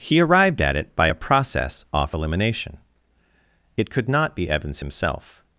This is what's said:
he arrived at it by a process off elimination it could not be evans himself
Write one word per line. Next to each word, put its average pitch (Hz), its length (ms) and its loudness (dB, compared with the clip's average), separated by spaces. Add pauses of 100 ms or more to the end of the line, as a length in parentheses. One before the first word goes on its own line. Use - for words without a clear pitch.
he 156 160 2
arrived 175 420 4
at 71 140 2
it - 200 -4
by 82 140 4
a 78 60 2
process 127 760 -2
off 73 240 -2
elimination 82 640 -2 (1000)
it 110 100 -2
could 123 180 -2
not 147 280 0
be 87 120 -2
evans 76 340 -2
himself - 680 -6 (140)